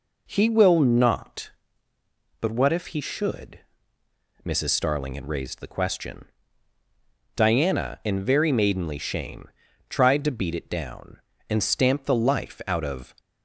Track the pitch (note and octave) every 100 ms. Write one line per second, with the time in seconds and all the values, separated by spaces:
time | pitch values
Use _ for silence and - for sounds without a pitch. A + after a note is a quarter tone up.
0 | _ _ _ - A3+ A3 G3 E3+ C3+ A#2+
1 | B2 E2 - - - _ _ _ _ _
2 | _ _ _ _ A2+ A2+ C#3 E3+ - D3+
3 | - - G3+ - B2 - _ _ _ _
4 | _ _ _ _ - D#2 D2+ - D#2+ D2
5 | C2+ C2+ C2 D2 C2 - C#2 - F#2 -
6 | - G1+ - _ _ _ _ _ _ _
7 | _ _ _ - A2 A#2+ E3+ C#3+ B1+ A1
8 | G#2+ G2 G2 C#3 D#3+ B2 G#2 F#2 E2 D2
9 | - E2 C2+ G#1+ - _ _ _ _ -
10 | B2+ C#3+ C#3+ A#2 F2+ E2 - F2 C2+ G1+
11 | G1+ - _ _ - G#2+ - - C3 C#3+
12 | - A#2+ A#2+ C#3 - - - F2 D2+ C2
13 | B1+ _ _ _